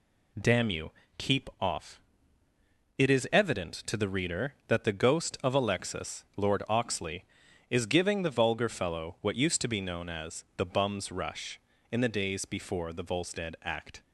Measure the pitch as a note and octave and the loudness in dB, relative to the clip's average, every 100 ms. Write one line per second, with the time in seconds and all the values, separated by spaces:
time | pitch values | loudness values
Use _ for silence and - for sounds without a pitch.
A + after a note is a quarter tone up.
0 | _ _ _ - G#2+ A#2+ A2+ D#2+ D#2 _ | _ _ _ 0 4 4 2 -2 -6 _
1 | _ - - C3+ - - F#2+ D2+ - - | _ -10 0 0 0 -2 -2 -2 -8 -20
2 | _ _ _ _ _ _ _ _ _ - | _ _ _ _ _ _ _ _ _ 2
3 | C3+ C3+ - F3 G3 G#2+ E2 - - G#2 | 4 4 6 4 4 -2 -4 -8 -6 -2
4 | G2+ F#2+ F2+ F2 C3+ _ - A2+ - G2 | 0 0 -2 -2 -4 _ 0 2 2 4
5 | A#2+ D#3+ - - C3+ C3+ A2+ F2+ - - | 4 4 0 -2 0 2 2 0 -4 -8
6 | - - _ - G2+ G2+ - A2 - - | -8 -12 _ -2 2 2 2 0 0 -6
7 | E2+ D#2+ _ _ - - _ B2 G#2+ D#3 | -6 -8 _ _ -20 -20 _ 0 4 4
8 | F#3+ G#3 F3 A#2+ A2+ A2+ A#2 - F2+ E2 | 4 0 0 4 2 4 -2 -2 -2 -2
9 | E2 - G#2 A2 D#3 - A#2+ A2 F#2 F2 | -6 -2 -2 2 0 0 -2 -2 -4 -6
10 | F2 E2 E2 - - - F#2 G2+ G2+ G2+ | -6 -6 -8 -12 -14 -4 0 2 2 0
11 | - F2+ D#2 - - - _ _ _ A#2 | -6 -4 -6 -6 -10 -12 _ _ _ 0
12 | B2 G#2 G2 F#2+ - G2 - F#2 E2 E2+ | 0 0 -2 -2 -4 -6 -4 -4 -4 -8
13 | F2 F2+ E2+ - E2 - E2+ D2+ - - | -4 -4 -4 -8 -8 -8 -6 -6 -10 -20
14 | _ | _